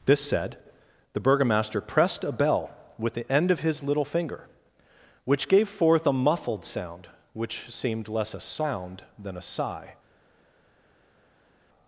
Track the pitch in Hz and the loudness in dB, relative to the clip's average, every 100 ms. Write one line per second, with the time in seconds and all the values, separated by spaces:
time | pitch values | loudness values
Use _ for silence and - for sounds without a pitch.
0 | - 143 - 90 92 - - _ _ _ | 4 2 2 -2 -2 -10 -20 _ _ _
1 | _ - 127 139 123 107 110 107 - - | _ 0 2 4 4 2 2 -4 0 2
2 | 175 - 147 120 147 104 80 - - - | 2 0 -6 0 2 2 -2 -14 -20 -4
3 | 113 - 117 139 180 180 156 143 139 147 | -4 -4 0 2 2 2 0 -2 -2 -2
4 | 143 170 170 85 - _ _ _ _ _ | 0 -2 -4 -8 -14 _ _ _ _ _
5 | - _ - 143 - 196 214 - 160 160 | -20 _ 0 0 6 4 4 2 4 6
6 | 151 131 131 165 - 104 - 104 87 87 | 4 2 2 2 -2 -6 -6 -8 -8 -12
7 | 90 - _ 110 113 - - - 123 113 | -18 -20 _ -6 -6 -6 -12 -4 -4 -2
8 | 107 110 104 95 - - 151 104 90 92 | -4 -2 -2 -6 -8 -4 -2 -2 -6 -12
9 | - - 98 90 - - 127 85 80 - | -18 -12 -10 -8 -8 -4 -4 -6 -12 -20
10 | _ _ _ _ _ _ _ _ _ _ | _ _ _ _ _ _ _ _ _ _
11 | _ _ _ _ _ _ _ _ | _ _ _ _ _ _ _ _